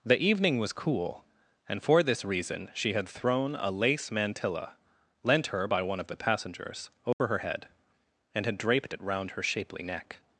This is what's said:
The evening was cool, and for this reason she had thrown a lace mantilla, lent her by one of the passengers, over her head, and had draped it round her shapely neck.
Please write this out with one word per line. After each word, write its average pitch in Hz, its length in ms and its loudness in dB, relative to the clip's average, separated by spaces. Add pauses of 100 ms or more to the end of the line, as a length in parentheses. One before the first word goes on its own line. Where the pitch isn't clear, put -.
The 120 140 6
evening 190 400 2
was 107 160 -2
cool, 95 520 -2 (440)
and 101 140 -4
for 160 180 8
this 131 240 0
reason 95 480 -2
she 107 200 -2
had 98 140 0
thrown 131 480 0
a 101 140 -2
lace 117 400 0
mantilla, 104 640 -2 (500)
lent 143 260 4
her 95 200 0
by 95 160 2
one 92 180 -2
of 87 80 -8
the - 80 -6
passengers, - 720 -4 (160)
over 123 220 2
her 104 120 0
head, - 280 -4 (680)
and 104 120 -2
had 107 140 -2
draped 120 360 0
it - 80 -10
round 95 320 -2
her 95 100 -6
shapely - 400 -4
neck. 87 360 -8 (220)